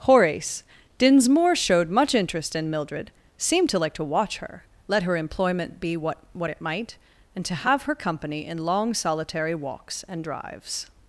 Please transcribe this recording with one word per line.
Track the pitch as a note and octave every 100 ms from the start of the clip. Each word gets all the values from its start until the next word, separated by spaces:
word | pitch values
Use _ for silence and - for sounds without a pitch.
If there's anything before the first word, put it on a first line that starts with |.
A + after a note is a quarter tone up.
HORACE | - C4 E3+ D3 - - _ - _ _
DINSMORE | B3+ C#4 B3 D4 F4
showed | E4+ - F3 E3
much | G#3 C#4+
interest | A#3 F3 E3 D3+
in | D#3+ D#3+
Mildred, | D#3 D3 D3 - _ _ _
seemed | - F4 F4
to | F#3+
like | D#3
to | -
watch | D#3 E3 G#3+ -
her, | - F3 - _ -
let | G3+
her | F3+
employment | E3+ D#3 - F#3 F3+ E3 -
be | E3+
what | E3 D#3 - _
what | F3+ E3
it | -
might, | D#3+ E3+ A3+ - _ _ _ G3
and |
to | F3 F3
have | B3 C#4
her | - D4+
company | - E3 D3 D3+ D#3
in | E3
long | E3 F#3+ A3+
solitary | A3 E3+ D#3 D#3 E3+ D#3+ E3
walks | C#3 - - - -
and | E3+
drives. | D#3+ C3 - - - - - _